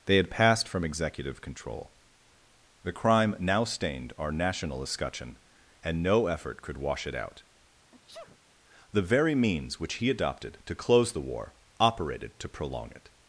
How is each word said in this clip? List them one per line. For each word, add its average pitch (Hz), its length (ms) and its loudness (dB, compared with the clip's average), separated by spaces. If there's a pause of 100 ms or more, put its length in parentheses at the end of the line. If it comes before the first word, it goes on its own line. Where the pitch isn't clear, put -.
They 98 120 6
had 90 140 4
passed 113 360 4
from 90 160 -2
Executive 76 580 -4
control. - 500 -12 (920)
The 90 80 -4
crime 110 460 4
now 98 280 2
stained 65 520 -6
our 76 140 -2
national 80 500 -2
escutcheon, 62 560 -8 (460)
and 82 180 -2
no 98 260 4
effort 76 340 -6
could 69 160 -10
wash 69 280 -4
it 67 80 -6
out. 52 300 -10 (1500)
The 104 120 2
very 143 320 2
means 92 440 0
which 80 160 -6
he 123 160 0
adopted - 560 -4
to 90 80 -6
close 120 380 4
the 78 80 -4
war, 60 340 -8 (240)
operated 73 600 0
to - 80 -10
prolong 62 420 -8
it. - 180 -20 (200)